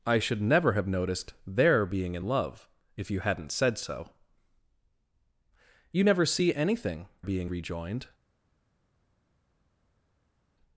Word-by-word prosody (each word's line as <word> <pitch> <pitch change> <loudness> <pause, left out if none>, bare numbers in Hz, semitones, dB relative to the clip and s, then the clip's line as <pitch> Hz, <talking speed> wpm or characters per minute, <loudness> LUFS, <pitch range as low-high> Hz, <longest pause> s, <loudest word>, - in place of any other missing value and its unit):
I 115 -1 +4
should 110 0 -1
never 150 +10 +5
have 105 -2 -1
noticed 95 0 -3
their 95 +2 +5
being 90 -2 -4
in 90 +1 -7
love, - - -3 0.3
if - - -9
you 95 -2 -2
hadn't 90 -7 -3
said - - +2
so." - - -8 1.8
"You 190 +3 +3
never 195 -5 +5
see 175 +3 +3
anything," 150 - -2
being 90 -1 -4
rejoined. 90 +6 -7
100 Hz, 110 wpm, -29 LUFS, 90-125 Hz, 1.8 s, never